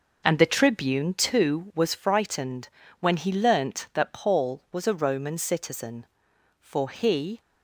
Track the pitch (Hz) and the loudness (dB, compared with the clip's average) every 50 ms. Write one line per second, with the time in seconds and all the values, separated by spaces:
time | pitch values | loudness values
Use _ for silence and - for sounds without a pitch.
0 | _ _ _ _ _ 165 160 147 165 - - - 277 277 226 - 143 131 131 135 | _ _ _ _ _ 0 6 6 4 4 6 4 4 4 4 2 -2 -2 -2 0
1 | 147 170 185 - - - - 247 180 147 147 165 180 202 _ 160 165 165 - - | -2 -4 -2 -2 -2 0 2 2 4 2 0 -2 -6 -6 _ 0 0 0 -2 -4
2 | - 190 190 214 208 - - - 135 131 127 127 120 - _ _ - - - _ | 0 0 2 2 0 -2 -6 -6 -6 -6 -8 -10 -12 -14 _ _ -20 -20 -14 _
3 | - 175 175 156 156 190 185 196 214 240 214 151 135 110 - - - - _ 151 | 0 0 0 2 0 -2 -2 2 4 4 4 4 0 -4 -6 -10 -14 -6 _ -2
4 | - - - - - 208 196 156 131 127 131 143 _ _ - 180 175 233 208 160 | -2 -2 -4 -4 0 2 2 2 2 0 -4 -8 _ _ -10 -4 -2 -2 0 0
5 | 151 139 135 135 139 147 160 170 - - 175 165 - - 131 - - 113 117 117 | 0 0 0 -2 -4 -6 -6 -6 -4 -4 -4 -4 -4 -10 -10 -10 -10 -10 -12 -14
6 | 117 _ _ _ _ _ _ _ _ _ _ _ _ - - 147 139 131 - - | -16 _ _ _ _ _ _ _ _ _ _ _ _ -6 -4 -4 -4 -4 -6 -2
7 | - 233 180 143 147 185 226 - _ _ _ _ | 0 0 0 0 -2 -6 -10 -12 _ _ _ _